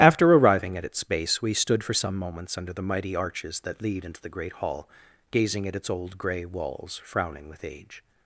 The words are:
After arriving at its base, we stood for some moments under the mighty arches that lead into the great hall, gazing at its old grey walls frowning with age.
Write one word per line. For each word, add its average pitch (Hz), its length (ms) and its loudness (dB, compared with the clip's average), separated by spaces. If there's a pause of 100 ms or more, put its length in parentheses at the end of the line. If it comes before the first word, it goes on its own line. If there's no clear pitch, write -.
After 170 320 8
arriving 98 440 6
at 85 80 -6
its - 180 -6
base, 80 400 -2
we 110 100 -2
stood 110 300 0
for - 100 -6
some 98 220 -2
moments 90 420 -6
under 90 160 -8
the 98 80 -8
mighty 95 340 -2
arches 85 440 -4
that - 240 -8
lead 98 200 -2
into 85 160 -14
the 82 140 -14
great 87 200 -6
hall, 76 360 -6 (400)
gazing 104 380 -4
at 95 80 -8
its - 160 -6
old 90 260 -6
grey 90 260 -4
walls 87 640 -10
frowning 76 420 -4
with 76 160 -14
age. 73 400 -14 (220)